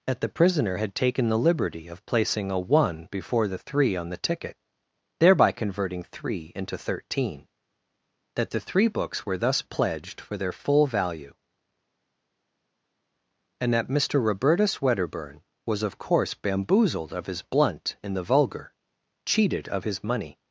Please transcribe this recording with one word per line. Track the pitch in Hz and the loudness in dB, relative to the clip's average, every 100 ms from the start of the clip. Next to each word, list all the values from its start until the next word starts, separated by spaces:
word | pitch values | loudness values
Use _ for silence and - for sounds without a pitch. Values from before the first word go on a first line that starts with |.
| - | -2
that | 127 | -2
the | 107 | -4
prisoner | - 180 170 107 95 | 4 4 4 0 0
had | 104 | -2
taken | - 127 123 117 | 0 0 2 2
the | 110 | 2
liberty | 147 170 92 82 82 | 2 2 -2 -4 -12
of | 87 - | -14 -2
placing | 120 107 - 98 | 0 2 -2 -2
a | 95 | -2
one | 92 151 113 80 82 | 2 2 2 -2 -6
before | 98 - 117 107 | -8 -2 0 0
the | 92 | -4
three | - 143 131 90 | -4 0 2 0
on | 85 | -4
the | 90 | -6
ticket, | - 170 87 - _ _ _ _ _ _ | -4 -4 -6 -12 _ _ _ _ _ _
thereby | 170 175 107 | 6 8 4
converting | - 107 98 95 90 | 2 -4 -2 -4 -4
three | - - 147 98 80 95 | -8 -8 -4 -4 -6 -8
into | 95 92 | -6 -6
thirteen; | - 92 _ - 123 71 - _ _ _ _ _ _ _ _ | -4 -6 _ -2 -2 -4 -16 _ _ _ _ _ _ _ _
that | - 117 | -4 -2
the | 113 | -2
three | - 185 226 | 0 2 2
books | 110 85 - - | 0 -4 -6 -4
were | 92 | 0
thus | 117 135 | 0 -2
pledged | - - 110 80 82 - | -4 0 0 0 -8 -16
for | - 98 | -10 -4
their | 95 | -4
full | - - 143 143 | -4 2 2 4
value; | 117 90 82 69 _ _ _ _ _ _ _ _ _ _ _ _ _ _ _ _ _ _ _ _ _ _ _ | 0 -2 -6 -12 _ _ _ _ _ _ _ _ _ _ _ _ _ _ _ _ _ _ _ _ _ _ _
and | 123 | 0
that | 117 110 | 0 0
Mister | 139 - 143 | -2 0 2
Robertus | 110 98 139 175 208 - | 2 2 2 4 2 0
Wedderburn | 135 107 87 85 73 73 _ _ - | 0 2 -2 -4 -10 -14 _ _ -4
was | 104 | -2
of | 104 - | -2 -6
course | - 165 98 | 0 0 0
bamboozled | - 101 95 98 202 208 98 80 | -2 -2 0 2 4 4 0 -4
of | 92 87 | -6 -6
his | 90 | -8
blunt | - 135 131 76 - - | -2 2 2 0 -10 -8
in | 101 | -4
the | 95 | -4
vulgar, | 87 135 127 82 71 _ _ _ _ _ | 2 2 2 -2 -14 _ _ _ _ _
"cheated | - - 202 87 - | -2 2 2 0 -2
of | 98 | -4
his | 107 98 | -2 -4
money." | 107 120 78 - _ | -2 -4 -4 -14 _